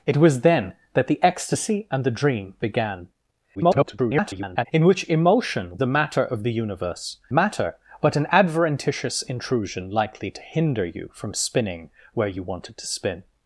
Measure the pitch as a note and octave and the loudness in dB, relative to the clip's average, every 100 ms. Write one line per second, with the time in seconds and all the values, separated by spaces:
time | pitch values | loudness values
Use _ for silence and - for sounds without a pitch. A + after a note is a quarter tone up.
0 | - C#3+ E3 C3 E3+ D#3+ F#2 - _ - | 2 6 6 6 4 4 -2 -10 _ -2
1 | - D3+ F3+ - - C#3+ - G3+ - C3+ | 0 2 2 0 -4 -4 -2 -4 -2 -2
2 | C3 A2+ C#3+ A#2 F#2+ - A2+ A#2+ A2 F#2 | -2 0 0 0 -6 -6 -4 -2 -2 -6
3 | F2 _ _ _ _ - E3+ C#3 C#3 - | -12 _ _ _ _ 0 2 4 0 0
4 | A#2+ C#3+ G#3 F#2 G2 F2+ - D#3+ E3 F#3 | 2 2 0 -4 -4 -2 0 4 6 4
5 | - D#3+ E3+ A#3 - A#2+ F2 F2 B2+ C#3+ | 2 4 4 4 2 -4 -6 -2 0 0
6 | D3+ - B2 A2+ A#2 A2+ A2 F#2+ F2+ - | 0 0 0 -2 -2 -2 -4 -4 -6 -6
7 | - - _ C#3 G3+ - F2+ - _ - | -12 -14 _ 0 0 -2 -4 -6 _ 0
8 | D3+ D3 D3 F3 F#3 D#3 E3 C#3+ - - | 0 2 2 4 4 2 0 0 -4 -4
9 | B2 - - B2 - B2 G2 F#2 F#2 G#2+ | -6 -6 -8 -8 -2 -2 -2 -8 -4 -2
10 | G#2 - G2+ - - D#3+ D#3+ A2+ F2 - | -2 -4 -10 -10 -6 -2 0 0 -4 -6
11 | - - G#2+ - - - G2+ E2+ D#2+ _ | -12 -10 -8 -6 -2 0 -2 -6 -14 _
12 | - A#2 G#2 F#2 F#2 F2 - - - - | -8 -2 -2 -2 -8 -8 -10 -14 -10 -6
13 | G#2 F2 _ _ | -6 -6 _ _